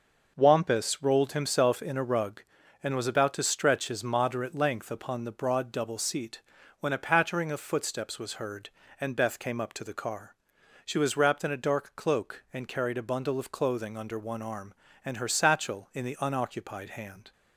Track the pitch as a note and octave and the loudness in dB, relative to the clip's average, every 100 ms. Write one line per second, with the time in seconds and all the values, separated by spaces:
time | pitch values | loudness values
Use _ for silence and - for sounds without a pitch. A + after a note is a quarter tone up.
0 | _ _ _ - C#3 D#3 E3+ A2+ - - | _ _ _ 6 8 8 6 2 2 0
1 | C#3 C3+ C#3 D3+ C#3 - B2+ A#2+ F3 C3+ | 2 4 2 -2 0 4 4 4 -4 -4
2 | B2 A#2+ G#2 G#2+ - _ - _ C#3+ C3 | 0 0 0 -8 -20 _ -20 _ -4 -2
3 | A#2+ C3 C#3 - - - D3 B2 - A2+ | 2 4 2 2 -2 2 4 2 0 -6
4 | A#2+ A#2+ B2+ B2 B2+ C#3+ D3 A#2 - A2+ | 0 2 2 0 -6 0 0 0 -8 -10
5 | - B2 A#2 A2 C3 B2+ B2+ B2 A2+ A2+ | -6 -6 -8 -4 0 0 0 -6 -4 -4
6 | - D3 A2+ - _ - - _ D3 C3+ | -4 -4 -6 -12 _ -20 -20 _ -4 -4
7 | - E3 E3 F3 D#3+ C#3+ - D3+ - - | 2 2 4 -2 -2 -6 -2 -2 -2 -6
8 | A2 - A2 - G#2+ G2+ G2+ _ - - | -8 -8 -8 -8 -8 -8 -14 _ -20 -8
9 | C#3 B2 A#2+ - B2+ A#2 A2 - G#2+ G2+ | -4 2 2 2 -4 -4 -4 -8 -10 -6
10 | A#2 G#2+ - _ _ _ _ - - D#3+ | -6 -6 -12 _ _ _ _ -18 -4 2
11 | C#3+ C#3+ C#3+ D3 D#3 C#3 C#3+ C#3+ - - | 2 4 4 4 -2 -2 0 0 -2 -4
12 | E3 C3+ F#2+ - _ C3+ B2 - B2 A#2+ | 0 0 -2 -16 _ -10 -6 -2 -2 -2
13 | A2 B2+ C3 C3 - - C#3 A#2+ G#2+ A2 | -2 -2 0 -2 -4 0 0 0 -4 -8
14 | A2 A2 G#2+ A2+ A2 G#2+ G2 - _ - | -8 -6 -6 -6 -6 -8 -10 -18 _ -12
15 | C#3 A#2 A#2+ - D#3 D#3 - G2+ - C#3 | -8 -4 -2 4 4 4 0 -8 -8 -6
16 | B2 C#3 C#3 C3+ A#2+ - - G2+ G2 - | -6 -2 -2 0 -2 -6 -10 -10 -10 -10
17 | G#2 F#2+ - _ _ | -12 -14 -20 _ _